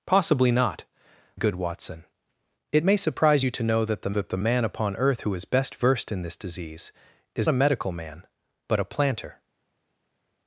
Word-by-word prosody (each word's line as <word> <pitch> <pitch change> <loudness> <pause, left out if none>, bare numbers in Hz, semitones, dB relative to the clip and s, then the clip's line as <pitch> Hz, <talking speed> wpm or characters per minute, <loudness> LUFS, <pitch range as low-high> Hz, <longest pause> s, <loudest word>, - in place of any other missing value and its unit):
"Possibly 155 -10 +4
not, 120 -8 0 0.5
good - - -1
Watson. 85 -2 -4 0.7
It 150 +2 +3
may 200 +3 +5
surprise 150 -8 +3
you 130 - +2
to 120 - -3
know 115 0 +2
that 110 -1 -3
the 100 +1 -4
that 100 0 -3
the 95 +2 -3
man 120 +1 +2
upon 105 -1 -3
earth 135 +2 +1
who 105 -2 -2
is 90 +2 -5
best 130 +1 +1
versed 125 -1 +1
in 95 -4 -4
this 85 0 -4
disease 85 -4 -4 0.4
is - - +2
a 130 - +2
medical 135 -8 +2
man, 80 -1 -10 0.4
but - - +1
a - - 0
planter. 140 -6 -3
110 Hz, 180 wpm, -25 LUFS, 95-135 Hz, 0.7 s, may